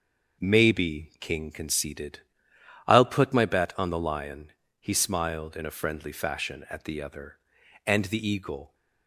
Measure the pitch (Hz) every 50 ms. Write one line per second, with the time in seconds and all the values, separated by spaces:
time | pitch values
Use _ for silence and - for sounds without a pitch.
0 | _ _ _ _ _ _ _ _ 90 95 104 113 113 113 107 95 90 82 76 76
1 | 80 - _ _ - - 85 78 78 78 - - 80 80 - - - 76 76 -
2 | 76 71 - - _ _ _ _ _ _ _ _ - - - - - - 104 123
3 | 127 - - - 135 - 135 123 113 92 101 92 87 - - - 95 87 85 85
4 | 85 80 78 73 71 73 71 71 76 - _ _ _ _ _ _ _ - 98 -
5 | - - 98 85 82 82 80 80 78 80 - 82 80 76 - - - 78 78 78
6 | - 76 76 - - 80 71 69 - - 69 69 71 - - 78 _ - 78 76
7 | 71 71 - 73 71 73 - _ _ _ _ _ _ _ _ - _ 110 104 101
8 | 92 92 107 110 107 104 104 98 92 - 73 69 71 _ _ _ _ _ _ _
9 | _